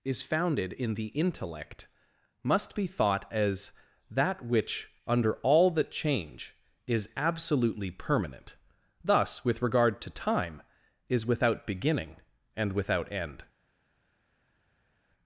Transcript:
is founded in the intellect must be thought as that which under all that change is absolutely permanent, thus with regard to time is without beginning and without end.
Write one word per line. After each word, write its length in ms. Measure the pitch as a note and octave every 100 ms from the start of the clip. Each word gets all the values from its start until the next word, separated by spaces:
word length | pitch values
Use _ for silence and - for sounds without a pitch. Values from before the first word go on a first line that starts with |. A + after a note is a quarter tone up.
is 180 | C3+ C3
founded 500 | - D#3+ F3 B2 F#2+
in 220 | - A#2+
the 120 | G#2+ A2
intellect 800 | C#3+ F3+ - F2 D#2+ - - - _ _ _ _ _
must 300 | B2 F#3+ -
be 140 | - G3
thought 440 | - G#2+ G2 -
as 400 | A2 G#2 F#2+ - - _ _ _
that 340 | A2 D#3+ F#3+
which 480 | A#2 A#2 - - - _
under 300 | - A#2+ A2 -
all 320 | B2+ D#3 F#3
that 200 | D#3+ -
change 640 | - D3+ B2+ D#2 A#1+ - _ _ _ -
is 220 | A#2 G2+ -
absolutely 720 | D#3 E3 - C#3 A#2 G#2+ F#2+
permanent, 640 | F2 - C#3 E2 B1+ - - _ _ _ _
thus 400 | F3 F3+ G2 -
with 180 | B2 A2+
regard 400 | B2 A#2+ A#2 G#2
to 80 | -
time 540 | - - G#3+ F2 D2+ - _ _ _ _
is 180 | B2 A2
without 400 | A#2 A#2+ A2 -
beginning 500 | F#2 C3 D3 D#2 D2+ _ _ _
and 180 | - G#2
without 380 | F#2+ F#2+ F#2 -
end. 320 | G2 D#2+ C#2+ - _ _ _ _ _ _ _ _ _ _ _ _ _ _ _ _ _